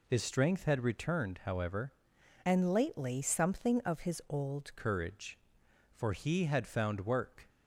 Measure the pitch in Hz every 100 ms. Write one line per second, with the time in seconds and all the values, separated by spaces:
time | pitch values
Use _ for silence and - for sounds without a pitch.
0 | _ 120 - - 143 185 - 139 120 110
1 | - 170 101 92 - 92 87 98 135 _
2 | _ _ - - 180 185 180 196 214 -
3 | 131 127 143 - 170 196 240 240 196 165
4 | 175 165 - 147 139 143 143 - 117 95
5 | 85 98 - - _ _ _ _ _ -
6 | 117 92 143 175 165 139 104 117 107 101
7 | 98 127 - - - _